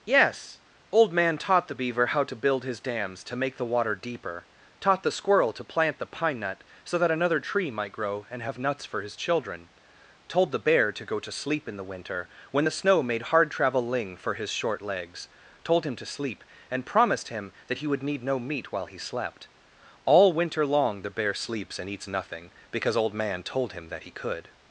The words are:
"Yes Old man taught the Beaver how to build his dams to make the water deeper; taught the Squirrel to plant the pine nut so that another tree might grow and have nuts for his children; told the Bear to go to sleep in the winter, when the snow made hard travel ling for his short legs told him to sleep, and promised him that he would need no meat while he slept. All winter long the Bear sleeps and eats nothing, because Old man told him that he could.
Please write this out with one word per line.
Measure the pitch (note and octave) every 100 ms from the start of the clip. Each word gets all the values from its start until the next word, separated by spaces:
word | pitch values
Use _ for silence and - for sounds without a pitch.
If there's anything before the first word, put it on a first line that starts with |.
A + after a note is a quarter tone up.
"Yes | - C4+ D#3+ - - - _ _ _
Old | G#3+ G#3+
man | E3+ E3+ D#3
taught | - F#3 -
the |
Beaver | B2+ B2+ A#2 A#2+
how | D3+
to | C#3
build | A#2+ C#3 C3+
his | B2+ A#2
dams | B2+ A#2 G2 F#2
to | -
make | A#2+ C3+ -
the |
water | A#2+ A#2+ A2+
deeper; | G2+ A#2+ A#2+ F#2 F2 - _ - _
taught | G3 F#3
the | D#3
Squirrel | - - G3 B2
to | -
plant | A#2 D#3+ D#3+ C#3+
the | A#2
pine | - D#3+ B2
nut | G2 F#2+ - -
so | - E3+
that | E3+
another | D#3+ F3 D#3
tree | - G3+ E3+
might | G#2+ G#2
grow | - G#2 G#2 G#2
and | A#2+
have | A#2 A#2
nuts | C3+ C#3+ -
for | G#2+
his | G2+ -
children; | - E3+ A2 E2+ E2+ _ _ - - - -
told | F3 F3+
the | B2+ D3+
Bear | D#3+ G#2+
to | -
go | G#2+ G#2+
to | G#2+
sleep | - C#3+ D3+ -
in | G2+
the |
winter, | F#2+ F#2 - F#2 F2 - -
when | C#3
the | D#3
snow | - F#3+ F#3
made | B2 A#2 A#2
hard | D#3+ D#3
travel | - C3+ C3 A#2+
ling | B2+ G2 F2+
for | A#2
his | G2+ G#2
short | - A#2+ G2+
legs | G2+ F#2+ F2 F2 - - - -
told | - E3+ D#3
him |
to | A#2
sleep, | - - C#3+ G2+ - - -
and | B2+
promised | B2 G#3 A#3 C3 -
him | A2+ G2 - -
that | C3
he | D3
would | C#3
need | C#3 C#3+
no | B2 C3+
meat | A#2+ D3 -
while | G2
he | F2+ F#2
slept. | - B2 F#2 - - _ _ _ - -
All | - D#3 G3
winter | D#3+ E3+ - C#3+
long | D3 B2+ G2+
the | G2
Bear | G2+ G#2
sleeps | G2 - A2+ F#2+ -
and | F#2+
eats | G2+ -
nothing, | F#2+ - E2 F2 - -
because | A#2 B2
Old | A2+ A2
man | G#2+ G#2+ F#2
told | - C3+ A#2+
him | F#2 E2
that | E2+
he | F#2
could. | - A#2+ E2+ - _ _